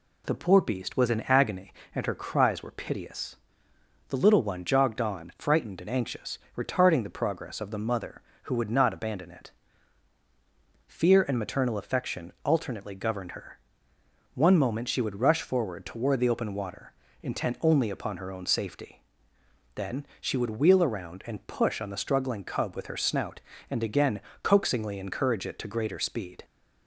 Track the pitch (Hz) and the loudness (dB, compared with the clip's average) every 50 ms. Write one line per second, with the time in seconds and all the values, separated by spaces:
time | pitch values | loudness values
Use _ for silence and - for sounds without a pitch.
0 | _ _ _ _ _ - 123 - - 170 190 196 190 - 101 92 92 - - - | _ _ _ _ _ -6 -6 -2 4 6 6 6 6 2 -4 -4 -6 -4 0 0
1 | 127 110 117 110 - - 131 135 139 110 95 92 95 - - - - _ - - | 2 2 2 -2 2 2 4 4 4 2 -2 -8 -10 -16 -20 -20 -20 _ -6 -4
2 | 110 - 101 - - - - 147 131 117 98 - - - _ - - - 147 104 | -2 -2 -4 -4 -8 -2 2 4 4 4 2 -2 -8 -12 _ -12 -6 -6 -4 -6
3 | 87 - - - - - - _ _ _ _ _ _ _ _ _ _ _ _ _ | -6 -10 -12 -12 -12 -14 -14 _ _ _ _ _ _ _ _ _ _ _ _ _
4 | _ _ - 131 151 214 220 160 107 104 92 90 90 - 139 135 135 123 107 - | _ _ -2 4 6 6 6 6 4 2 -4 -4 -2 2 2 4 4 2 0 -2
5 | 117 107 98 85 82 87 - - - 147 151 160 131 107 95 87 92 98 120 131 | -2 -2 -2 -4 -10 -14 -16 -6 0 2 2 2 2 -2 -10 -8 -6 -2 -2 -2
6 | 117 - - - - - - - _ _ _ - 117 - - - 180 185 165 131 | -2 -2 -6 -12 -10 -12 -14 -14 _ _ _ -6 -6 -2 2 4 6 6 6 4
7 | 104 95 - - 117 104 98 87 87 87 - - 104 101 107 104 107 113 120 113 | 0 -4 -4 -2 -2 -2 -2 -4 -8 -12 -8 -10 -8 -6 -6 -4 -2 0 0 -2
8 | 98 85 - - _ _ _ _ _ - 131 117 117 104 113 135 131 113 92 82 | -2 -6 -12 -16 _ _ _ _ _ -4 -2 -2 -2 0 2 2 2 2 2 -2
9 | 110 110 107 92 82 85 85 - - - _ _ _ _ _ _ _ _ _ _ | -6 -6 -4 -6 -10 -12 -16 -18 -18 -20 _ _ _ _ _ _ _ _ _ _
10 | _ _ _ _ _ _ _ _ _ _ _ _ _ _ _ _ _ _ - - | _ _ _ _ _ _ _ _ _ _ _ _ _ _ _ _ _ _ -4 2
11 | - 180 190 196 185 - 135 120 107 - - 139 131 123 110 104 - - - 127 | 4 6 6 6 6 4 0 -2 -2 -2 0 0 0 0 0 -2 -4 -2 -2 -2
12 | - - - 92 85 85 - _ _ 143 160 160 - - 123 104 101 104 98 98 | -2 -4 -8 -8 -10 -12 -16 _ _ 2 2 2 2 -4 -6 -6 -6 -10 -10 -4
13 | 113 113 107 101 92 90 - - - - - _ _ _ _ _ _ _ _ _ | -2 -2 -2 -2 -6 -8 -12 -12 -14 -14 -20 _ _ _ _ _ _ _ _ _
14 | _ _ _ _ _ _ _ 120 143 180 190 165 139 120 107 110 123 120 - 135 | _ _ _ _ _ _ _ 2 6 6 6 6 4 2 0 -2 -4 -2 -2 -2
15 | 113 107 98 98 117 143 160 - - - 127 123 113 95 87 90 98 - - 117 | -2 -2 -2 2 2 2 2 2 -2 -2 -2 -2 -2 -2 -6 -10 -10 -10 -6 -2
16 | 120 139 139 120 123 120 117 - 113 107 98 101 98 90 - - - - _ _ | 0 0 2 2 2 2 2 0 -2 -4 -4 -4 -4 -6 -8 -12 -20 -20 _ _
17 | _ _ _ _ - 139 113 - - 127 123 - - 160 160 143 123 107 95 - | _ _ _ _ -8 -6 -4 -2 -2 -2 -2 0 2 4 4 4 4 0 -2 -4
18 | - 113 101 85 95 95 95 92 92 - - - 104 92 - - - - - _ | -4 -6 -6 -4 -8 -8 -8 -6 -4 -2 -2 -2 -2 -6 -8 -12 -16 -18 -18 _
19 | _ _ _ _ _ _ _ _ _ _ _ _ _ _ _ - 98 95 113 143 | _ _ _ _ _ _ _ _ _ _ _ _ _ _ _ -6 -6 -4 -4 -6
20 | 139 _ - _ - - - 127 120 110 107 110 139 175 190 185 175 131 110 95 | -8 _ -18 _ -6 -4 -2 0 -2 -2 0 4 6 6 8 6 6 2 0 -4
21 | 90 82 85 98 - - 110 - _ - - - - - - - 107 98 98 - | -6 -8 -12 -10 -8 -8 -8 -8 _ -12 -2 0 0 0 0 -4 -8 -8 -6 -8
22 | - - 139 135 131 131 117 101 92 - - - 120 98 - 98 - - 95 - | -2 0 0 0 0 -2 -4 -6 -6 -6 -2 -2 -2 -2 -4 -8 -8 -8 -6 -4
23 | - - - 143 113 87 - - _ - - - - _ 139 117 113 107 110 143 | -4 -2 0 -2 -2 -4 -8 -14 _ -20 -20 -20 -10 _ -4 -2 -2 0 2 2
24 | 147 135 107 101 - - - - - - 202 202 202 - - 117 107 107 101 98 | 2 2 0 -4 -8 -14 -20 -6 2 4 4 4 4 2 -2 -2 -2 -4 -6 -6
25 | 95 98 - - 139 131 117 98 - 95 85 - - 104 101 117 110 104 95 82 | -6 -6 -4 0 0 0 0 0 -2 -8 -8 -8 -10 -6 -4 -2 -2 -2 -4 -4
26 | - - _ 117 98 87 92 - - _ _ _ _ _ _ _ _ | -6 -4 _ -6 -6 -6 -12 -16 -20 _ _ _ _ _ _ _ _